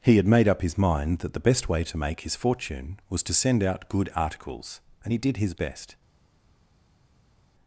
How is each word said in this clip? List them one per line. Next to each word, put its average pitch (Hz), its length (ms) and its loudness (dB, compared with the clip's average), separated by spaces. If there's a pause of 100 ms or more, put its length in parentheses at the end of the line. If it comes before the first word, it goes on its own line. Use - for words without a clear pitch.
He 117 140 8
had 95 80 6
made 110 220 6
up 95 160 2
his 85 160 -2
mind 82 400 2
that - 140 -8
the - 60 -6
best - 300 2
way 82 140 0
to - 140 -6
make 76 240 -4
his - 140 -8
fortune 85 720 -6
was 90 140 -4
to - 140 -4
send 127 260 2
out 92 260 -2
good 98 280 -2
articles, 73 640 -6 (220)
and 110 100 -4
he 117 60 0
did 123 200 -2
his 98 160 -2
best. - 420 -8 (1700)